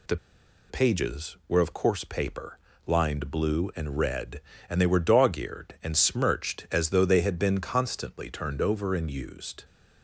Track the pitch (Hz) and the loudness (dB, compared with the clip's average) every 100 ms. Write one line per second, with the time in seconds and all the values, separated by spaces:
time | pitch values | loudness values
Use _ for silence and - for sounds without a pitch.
0 | - - _ _ _ _ _ - 127 92 | -2 -4 _ _ _ _ _ 2 2 4
1 | 62 58 - - - 87 85 - 117 104 | -2 -4 -12 -16 2 4 4 2 0 0
2 | - - 71 - - - _ _ - 85 | -6 -4 -4 -6 -12 -16 _ _ 0 2
3 | 80 73 73 78 78 78 95 - 76 71 | 2 0 -2 0 0 0 -2 -4 -4 0
4 | 71 64 57 - - - - 87 90 90 | 0 -2 -8 -12 -14 -20 -4 0 4 4
5 | 82 117 131 76 58 - - - 82 78 | 6 6 6 0 -8 -10 -14 -10 -4 0
6 | - 123 127 - - - - 85 78 92 | 0 2 0 0 -4 -10 -4 -2 2 2
7 | 92 92 92 87 98 98 - 127 127 - | 4 4 2 0 0 0 0 -2 -2 -8
8 | 64 - 60 - 76 69 90 107 98 92 | -10 -10 -12 -8 -6 -2 0 0 -2 -2
9 | 80 69 64 - - - - _ _ _ | -2 -6 -8 -12 -14 -14 -20 _ _ _